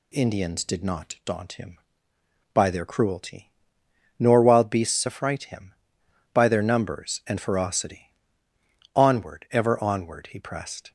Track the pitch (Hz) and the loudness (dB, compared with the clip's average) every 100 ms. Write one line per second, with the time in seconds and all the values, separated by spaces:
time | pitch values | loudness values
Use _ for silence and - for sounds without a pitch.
0 | _ 147 120 104 87 82 - 90 95 85 | _ -2 0 0 -4 -6 -6 -6 -4 -6
1 | - - - 87 92 - - 87 _ _ | -10 -14 -10 -10 -12 -16 -18 -20 _ _
2 | _ _ _ _ _ - 98 90 85 - | _ _ _ _ _ 2 2 0 -6 -2
3 | 107 90 - 90 _ _ _ _ _ _ | -2 -2 -12 -18 _ _ _ _ _ _
4 | _ _ 120 120 120 117 110 120 113 - | _ _ 6 8 8 6 4 -2 -2 -4
5 | 127 - 139 139 - - 95 _ _ _ | -6 -6 -8 -8 -12 -18 -20 _ _ _
6 | _ _ _ - 120 107 107 120 104 71 | _ _ _ 2 4 4 2 0 -2 -8
7 | - - - 101 - 95 90 - 82 87 | -10 -14 -8 -6 -2 -2 -2 -4 -8 -16
8 | _ _ _ _ _ _ _ _ _ - | _ _ _ _ _ _ _ _ _ 2
9 | 135 123 82 76 - 123 113 117 104 98 | 4 2 -6 -18 -4 -2 0 0 -2 -4
10 | 82 76 - 95 - 80 80 - - | -6 -14 -16 -18 -14 -14 -12 -16 -18